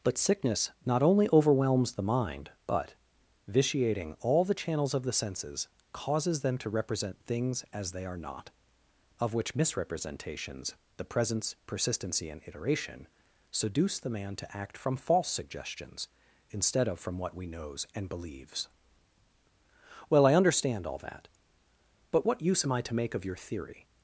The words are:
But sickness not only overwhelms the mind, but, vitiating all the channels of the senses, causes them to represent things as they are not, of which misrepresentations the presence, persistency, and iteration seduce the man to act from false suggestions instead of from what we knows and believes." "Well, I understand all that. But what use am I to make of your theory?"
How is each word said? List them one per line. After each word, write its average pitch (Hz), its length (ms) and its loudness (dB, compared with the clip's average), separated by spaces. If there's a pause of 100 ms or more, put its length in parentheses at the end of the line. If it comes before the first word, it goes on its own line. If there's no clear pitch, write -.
But - 140 2
sickness - 540 2 (140)
not 123 180 4
only 202 280 6
overwhelms 135 600 6
the - 80 -4
mind, 98 500 0 (140)
but, - 300 -2 (520)
vitiating 107 720 0
all 147 220 4
the 190 120 0
channels 147 380 0
of 135 100 0
the 127 100 -2
senses, 82 540 -4 (240)
causes 151 500 -2
them 131 180 0
to - 100 -4
represent 107 560 -2
things 120 460 -2
as 98 200 -6
they 92 140 -8
are 90 120 -6
not, 71 320 -10 (680)
of 110 140 0
which 113 220 0
misrepresentations 78 1200 -4 (220)
the - 80 -8
presence, 113 500 0 (120)
persistency, 92 600 -2
and 78 160 -12
iteration 76 640 -4 (440)
seduce 139 480 0
the 131 100 -6
man 101 260 -6
to - 220 -12
act 101 200 -10
from 131 180 -2
false 170 320 2
suggestions - 800 -8 (420)
instead 110 380 0
of 90 120 -4
from 90 180 -6
what 90 180 -4
we 90 100 -8
knows 80 480 -10
and 98 140 -6
believes." 80 600 -10 (1400)
"Well, 143 180 8
I 135 80 8
understand 143 520 4
all 69 140 -6
that. - 280 -12 (840)
But 156 140 4
what 226 160 0
use 175 220 2
am 135 80 0
I 123 100 0
to - 120 -6
make 117 200 0
of 98 120 -4
your 92 100 -4
theory?" - 500 -10 (180)